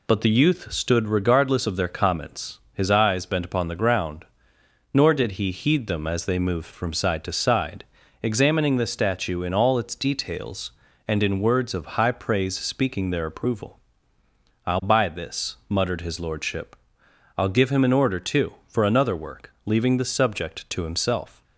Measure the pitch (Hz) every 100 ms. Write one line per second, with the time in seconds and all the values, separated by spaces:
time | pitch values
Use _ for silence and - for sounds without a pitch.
0 | - 107 117 113 160 175 - - - 120
1 | 107 107 98 127 135 127 110 92 87 -
2 | 98 82 71 - - - _ - 95 104
3 | 107 92 - 92 85 92 85 85 113 117
4 | 80 78 - _ _ _ _ _ _ 135
5 | 151 143 117 92 98 90 147 151 110 82
6 | 78 85 - 90 90 85 80 - 87 80
7 | 95 80 - - - 113 76 71 - _
8 | _ _ 117 110 143 156 147 131 113 -
9 | 104 92 - 90 87 95 123 131 - -
10 | 131 139 - 82 55 - - _ _ _
11 | - 107 101 98 107 127 123 90 80 -
12 | 117 123 - 104 95 - - - 131 -
13 | 95 87 80 - 123 107 - - _ _
14 | _ _ _ _ _ _ - 90 95 110
15 | 95 80 85 - - - _ 98 92 87
16 | 85 82 82 78 - 82 - - _ _
17 | _ _ _ - 95 95 127 139 127 131
18 | 131 90 - 143 104 - _ - 104 120
19 | 135 87 73 - - _ - 110 123 127
20 | 123 - 127 101 80 - - - 82 85
21 | - 113 - - _